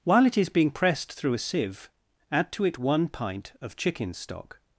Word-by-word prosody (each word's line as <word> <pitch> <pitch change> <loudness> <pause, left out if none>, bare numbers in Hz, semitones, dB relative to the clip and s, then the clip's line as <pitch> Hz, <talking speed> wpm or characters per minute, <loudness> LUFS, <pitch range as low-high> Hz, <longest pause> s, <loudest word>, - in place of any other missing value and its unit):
While 235 +9 +7
it 250 -2 +2
is 195 -4 +3
being 160 -5 +4
pressed 165 -2 0
through 140 -4 -1
a - - -1
sieve 100 -2 -4 0.4
add - - +1
to 205 - -1
it 175 -8 -1
one 150 +6 +1
pint 95 -8 -8
of - - -12
chicken 90 - -3
stock. - - -12
155 Hz, 200 wpm, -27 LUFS, 125-185 Hz, 0.4 s, While